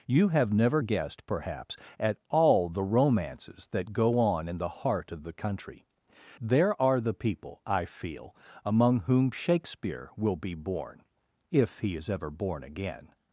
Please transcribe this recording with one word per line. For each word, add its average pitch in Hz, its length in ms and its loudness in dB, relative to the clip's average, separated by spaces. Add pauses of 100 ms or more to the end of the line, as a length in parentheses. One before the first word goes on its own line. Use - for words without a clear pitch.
You 165 220 4
have 139 220 2
never 120 300 4
guessed, 101 480 -4
perhaps, 78 500 -6 (220)
at 110 200 -2 (100)
all 131 400 4
the 98 160 -2
romances 104 880 0
that 101 200 -4
go 117 240 2
on 92 300 0
in 87 100 -6
the 85 120 -4
heart 98 420 -4
of 78 140 -10
the 82 80 -10
country. - 520 -8 (540)
There 139 420 2
are 131 200 4
the 110 140 -2
people, - 500 -4
I 98 220 0
feel, - 480 -12 (280)
among 117 380 4
whom 127 300 2
Shakespeare 95 840 -4
will 104 220 0
be 90 160 -6
born 80 500 -6 (480)
if 131 280 2
he 95 180 -4
is 80 160 -8
ever 80 200 -4
born 80 340 -6
again. 73 480 -10 (200)